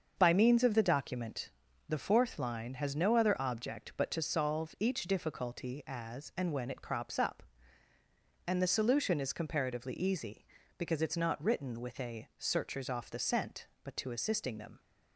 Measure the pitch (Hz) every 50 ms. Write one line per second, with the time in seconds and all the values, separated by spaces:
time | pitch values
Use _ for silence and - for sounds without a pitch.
0 | _ _ _ - 190 170 170 190 220 233 240 233 254 240 208 220 196 180 156 143
1 | - - - 123 117 110 - - - - _ _ _ _ _ _ _ - 156 143
2 | - - 202 233 247 - - - 139 120 117 113 113 120 131 123 147 143 135 147
3 | 170 208 240 233 220 214 - - 135 131 120 110 - 135 113 113 _ - - -
4 | 127 - - 165 151 - - 165 151 151 151 156 160 160 - _ 208 240 254 -
5 | - 170 196 180 - 160 - - 127 120 120 - - 127 123 147 - - 135 123
6 | 113 113 120 135 - - _ - 185 175 147 135 123 123 131 - - - 135 120
7 | 120 - - - 240 - - - - - _ _ - - - _ _ _ _ _
8 | _ _ _ _ _ _ _ _ _ - 185 180 185 175 - - 214 220 262 294
9 | - - 175 147 139 131 - - 160 147 - 151 131 127 123 120 - - 107 -
10 | 175 190 190 156 - 101 110 - _ _ - - _ _ _ _ 170 - 170 143
11 | 156 151 - 170 170 170 - - 147 196 240 - 143 127 117 117 120 123 - -
12 | 127 120 117 113 - _ _ _ - - - 170 - - - 139 131 - 127 120
13 | - - - 123 - - 247 220 135 110 - - - _ _ _ _ 139 - -
14 | - 131 120 117 - - 220 - - 131 110 107 104 90 101 - _ _ _ _
15 | _ _ _